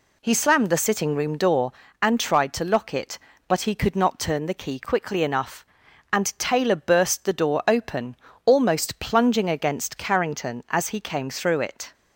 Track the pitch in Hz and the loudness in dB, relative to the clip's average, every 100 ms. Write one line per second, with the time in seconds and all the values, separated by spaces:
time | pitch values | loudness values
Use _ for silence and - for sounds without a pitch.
0 | _ _ - 226 285 302 202 165 - 214 | _ _ -2 0 2 2 2 0 0 -2
1 | 151 147 151 151 185 147 127 - - _ | -2 -2 -2 0 2 2 0 -6 -20 _
2 | 214 233 - 156 139 - 170 214 - 135 | 0 0 2 2 2 -4 0 0 0 -8
3 | - - - _ _ 185 - 208 202 190 | -6 -16 -18 _ _ -2 0 0 0 2
4 | 185 - - 151 156 190 - 131 - 240 | 0 0 -4 -2 -2 -6 -8 -10 -2 -2
5 | - 180 151 135 135 - _ _ _ _ | -2 -2 0 -2 -4 -12 _ _ _ _
6 | _ 202 196 - - 254 240 185 - 175 | _ -2 -2 -4 -2 0 2 0 2 4
7 | 180 - - 170 156 147 - 233 - 135 | 4 0 -4 0 0 2 2 0 -2 -8
8 | 123 127 - - - 277 233 160 - - | -8 -14 -20 0 4 6 4 0 -4 -8
9 | - 226 247 226 185 156 147 143 - - | 0 2 4 2 0 -2 -2 -2 -8 -10
10 | - 190 170 147 131 120 - 165 - 214 | -2 0 0 -4 -8 -10 -4 -2 -2 -8
11 | - 151 135 - 180 160 107 - - _ | -6 -6 -6 -4 -2 0 -2 -8 -18 _
12 | _ | _